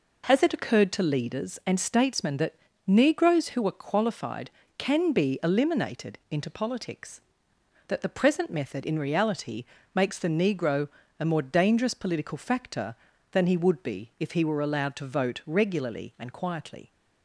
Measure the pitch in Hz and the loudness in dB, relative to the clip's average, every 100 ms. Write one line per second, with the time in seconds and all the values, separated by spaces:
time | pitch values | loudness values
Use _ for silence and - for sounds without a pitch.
0 | _ _ - 269 339 - - 220 196 - | _ _ 2 4 4 0 2 4 4 2
1 | 170 139 117 131 185 - - 190 - 233 | 0 0 -2 -6 -8 -6 -2 0 2 2
2 | 269 - 165 139 156 _ _ _ - 202 | 2 0 -4 -2 -4 _ _ _ 4 6
3 | 285 311 339 339 - 247 196 - - 202 | 6 6 4 4 2 -2 -2 -4 -2 0
4 | 226 - 120 110 123 _ _ - - 302 | 0 -4 -8 -8 -12 _ _ -8 0 2
5 | 349 226 139 135 165 202 294 311 127 120 | 2 2 0 0 0 2 2 0 -4 -6
6 | 107 - _ 151 151 - 220 254 - - | -12 -14 _ -8 -6 -6 -6 -6 -10 -14
7 | - - _ _ _ _ _ _ - 190 | -16 -20 _ _ _ _ _ _ -8 -6
8 | 190 - 269 302 349 147 139 139 143 156 | -6 2 2 2 -4 -4 -4 -6 -4 -2
9 | 139 156 220 185 - 110 - - _ 190 | 0 0 0 -2 -6 -10 -10 -20 _ 0
10 | 196 - 180 160 190 185 165 143 147 _ | 0 0 -2 2 0 0 0 0 -4 _
11 | _ _ 160 156 131 175 196 226 247 - | _ _ 0 0 2 2 4 2 0 -4
12 | 190 165 - 147 - 254 - - 104 117 | -4 -4 -4 -10 -4 -4 -4 -6 -6 -10
13 | _ _ _ 190 180 180 180 170 - 95 | _ _ _ 2 2 4 2 2 -4 -8
14 | 113 _ 160 170 156 151 147 147 143 - | -12 _ -4 0 0 0 -2 -2 -4 -6
15 | 139 143 127 120 - 170 214 170 127 90 | -4 -2 -2 -4 -4 0 0 -2 -4 -8
16 | 101 _ 120 - 180 165 - - - _ | -12 _ -16 -8 -8 -8 -12 -20 -20 _
17 | _ _ | _ _